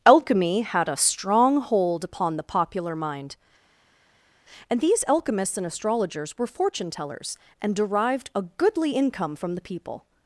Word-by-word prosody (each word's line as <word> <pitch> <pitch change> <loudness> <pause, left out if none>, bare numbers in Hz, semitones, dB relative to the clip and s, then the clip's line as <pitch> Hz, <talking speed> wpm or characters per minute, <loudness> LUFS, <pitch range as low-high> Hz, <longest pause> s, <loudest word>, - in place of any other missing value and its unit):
Alchemy 240 - +7
had 175 -8 0
a 140 - -3
strong 240 - +5
hold 185 -9 0
upon 175 -2 -3
the 155 - -6
popular 175 0 -2
mind, 145 -3 -7 1.3
and 235 +1 0
these 420 +8 +3
alchemists 260 - +1
and 190 - -4
astrologers 175 -4 -3
were 240 -1 -3
fortune 250 - -3
tellers 150 -2 -8 0.2
and 210 -1 -1
derived 210 +5 0
a 200 - -1
goodly 325 - 0
income 245 - -1
from 175 +3 -6
the 180 - -8
people. 175 -2 -11
200 Hz, 145 wpm, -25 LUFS, 170-250 Hz, 1.3 s, Alchemy